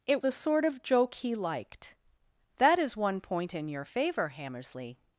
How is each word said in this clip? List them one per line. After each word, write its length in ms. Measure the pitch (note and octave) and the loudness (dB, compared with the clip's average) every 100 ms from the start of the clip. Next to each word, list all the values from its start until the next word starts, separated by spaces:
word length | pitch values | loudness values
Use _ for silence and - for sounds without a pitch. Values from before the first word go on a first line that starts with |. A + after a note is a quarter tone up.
| - | 2
It 140 | C#4 | 2
the 140 | C4+ | 2
sort 340 | - D#4 D4+ D#4 | 0 0 2 2
of 160 | C4 | -2
joke 320 | - B3+ B3 | 2 4 4
he 200 | - A#3+ | 0 -4
liked. 600 | A3+ F3 C#3+ G2+ - - _ _ _ _ _ _ - | -2 -2 -4 -8 -18 -20 _ _ _ _ _ _ 4
"That 200 | C4+ F4 | 6 6
is 200 | C#4+ A3 | 0 0
one 240 | G#3 F#3+ | -2 -2
point 320 | - F3+ F3 | -4 -4 -4
in 120 | E3 D3+ | -6 -6
your 200 | C#3+ C#3 | -8 -6
favor, 420 | B3 D#4+ E4 D#3 | -2 -2 -2 -4
Hammersley." 720 | C3+ C#3 B2 B2+ B2+ B2 B2 _ | -6 -10 -10 -12 -12 -12 -14 _